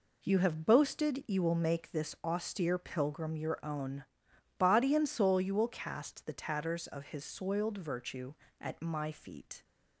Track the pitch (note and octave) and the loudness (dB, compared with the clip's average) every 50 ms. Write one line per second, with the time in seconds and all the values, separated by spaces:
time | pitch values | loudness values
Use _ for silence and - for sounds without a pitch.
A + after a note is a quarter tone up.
0 | _ _ _ _ _ - G3 F#3 F#3 F3+ D#3 D#3 D#3+ - A3 C#4 D4 - - - | _ _ _ _ _ 2 2 4 4 2 0 0 4 6 8 8 6 4 0 -2
1 | D4+ D4+ B3 C4 - - G3 F#3+ F3 E3 E3+ E3+ E3 D#3+ E3+ E3+ - - - D#3 | -2 -2 -2 -2 -4 -2 0 2 2 2 2 2 2 2 2 0 -2 -4 -4 -4
2 | D#3 - - _ - E3 E3+ F3 - - - - E3+ E3+ F3+ F3+ _ - - F3+ | -4 -4 -8 _ -4 -2 -2 -2 -4 -6 -4 0 0 0 0 0 _ -4 -2 0
3 | C#3+ D3+ D3 - D#3+ D#3 D#3+ D3+ D#3 D#3+ D#3+ - - D3+ D3 C#3+ C3+ C3+ C3+ C#3 | 0 0 0 -4 -4 -4 -4 -2 -2 -4 -4 -4 -4 -6 -4 -4 -4 -4 -6 -8
4 | - _ _ _ _ _ _ _ _ _ _ _ F#3 F3+ G3 A#3 B3+ C4+ C#4+ D4+ | -10 _ _ _ _ _ _ _ _ _ _ _ 4 6 6 6 6 4 4 4
5 | D#4 C4+ - - G#3 F#3+ F#3+ F#3 F#3 F#3+ G3 G3+ A3+ A#3 - - - D3+ C#3 C#3+ | 2 0 2 2 4 4 6 4 2 2 2 2 0 0 -2 -8 -8 -6 -6 -6
6 | D3 - - - _ - C#3 - - - D#3 D3+ D#3 E3 E3+ E3+ - - - C#3 | -8 -10 -14 -10 _ -10 -10 -8 -4 -2 -2 -2 0 -2 -4 -4 -6 -8 -10 -10
7 | C#3 - - C#3+ - - - - F#3+ F#3+ G3 G#3 G#3+ A3 G#3 G3+ E3 D#3 C3 B2 | -8 -8 -10 -8 -8 -10 -10 -6 -4 -2 -2 0 -2 -2 -4 -6 -4 -4 -6 -4
8 | - - - B2+ B2+ C3 D3 _ - _ _ _ - C3+ - - E3 E3 D#3+ D#3 | -6 -8 -8 -8 -8 -8 -10 _ -20 _ _ _ -8 -8 -6 -6 -6 -4 -2 -2
9 | D3+ D#3 D#3 - - - E2 C#2+ - _ - - _ _ _ _ _ _ _ _ | -2 -4 -6 -10 -14 -14 -14 -14 -14 _ -18 -18 _ _ _ _ _ _ _ _